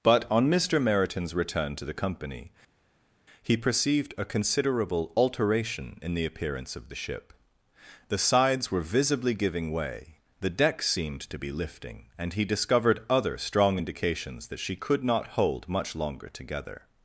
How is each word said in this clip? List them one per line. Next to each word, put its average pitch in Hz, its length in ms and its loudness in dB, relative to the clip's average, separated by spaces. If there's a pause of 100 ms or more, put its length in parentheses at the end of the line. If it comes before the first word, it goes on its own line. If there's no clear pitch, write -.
But 117 280 6
on 120 180 4
Mister 170 300 2
Meriton's 95 560 0
return 80 400 -2
to 73 100 -10
the 73 80 -6
company, 73 580 -6 (920)
he 117 160 2
perceived 143 600 0
a 104 60 -2
considerable 107 920 0
alteration 110 840 0
in 85 120 -2
the 85 100 0
appearance 73 540 -4
of - 100 -14
the - 80 -12
ship; - 380 -8 (720)
the 98 100 0
sides 131 540 4
were 92 80 2
visibly 123 540 2
giving 85 400 0
way; 76 460 -6 (200)
the 95 100 0
deck 151 320 0
seemed 76 380 -2
to - 180 -10
be 69 140 -6
lifting 62 540 -8 (120)
and 87 140 -4
he 101 140 0
discovered 113 640 2
other 110 280 2
strong 98 400 4
indications 82 760 -4
that 69 100 -10
she 92 180 -6
could 139 260 0
not 117 260 0
hold 76 380 2
much 90 280 -2
longer 76 340 -4
together. 67 540 -10 (220)